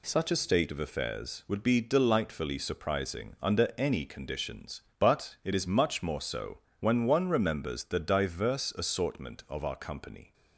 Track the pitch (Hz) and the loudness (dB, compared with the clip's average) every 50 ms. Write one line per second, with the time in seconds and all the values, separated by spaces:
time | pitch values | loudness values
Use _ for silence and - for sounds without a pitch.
0 | - - - 156 160 - 175 151 - - 92 87 82 - 76 71 76 - - - | -8 0 0 0 2 2 0 -2 2 4 4 4 4 2 -2 -6 -6 -4 -2 -4
1 | 64 58 53 55 57 - - - - - 101 101 107 123 123 120 113 117 139 135 | -2 -2 -4 -6 -8 -10 -12 -12 -6 -4 -4 0 2 4 4 4 2 2 2 4
2 | 131 117 110 110 107 - - - 80 73 71 67 - - - - - 80 73 69 | 6 6 4 4 2 -2 -6 -4 -4 -2 -2 -4 -4 -6 -6 -6 -2 -2 -2 -2
3 | 67 - - 57 53 52 - _ - 92 104 104 117 - - - 131 147 127 82 | -2 -4 -6 -10 -10 -12 -10 _ 0 2 4 4 4 2 2 -2 0 0 0 0
4 | 71 - - 69 69 65 67 - - - - - - - - - _ _ _ _ | -2 -6 -8 -12 -6 -6 -6 -6 -6 -8 -8 -12 -14 -14 -16 -16 _ _ _ _
5 | 101 117 147 143 - - - _ _ 98 98 95 92 90 98 117 147 151 - - | 6 6 6 4 -2 -16 -16 _ _ -2 0 0 0 2 2 2 2 2 0 -4
6 | - 85 78 71 - - - 60 52 50 50 - _ _ _ _ - 107 117 120 | -2 -4 -4 -4 -4 -6 -6 -6 -6 -8 -10 -14 _ _ _ _ 0 2 2 4
7 | 117 117 143 170 185 185 175 135 101 82 78 73 67 71 60 60 - _ 87 90 | 4 4 4 4 4 2 2 2 2 2 0 0 -4 -6 -6 -6 -6 _ -2 -2
8 | 78 - 98 98 98 92 85 85 104 120 131 139 - - - - - - - - | 2 2 4 4 4 0 0 0 0 0 0 0 -4 -6 -6 -4 -4 -4 0 0
9 | 90 78 - - 67 62 57 - - _ 73 76 71 71 65 - - - 76 69 | -2 -2 -2 -6 -12 -12 -12 -14 -12 _ -8 -4 -4 -4 -6 -6 -8 -8 -8 -8
10 | - - - 50 - - _ _ _ _ _ | -10 -14 -14 -16 -18 -20 _ _ _ _ _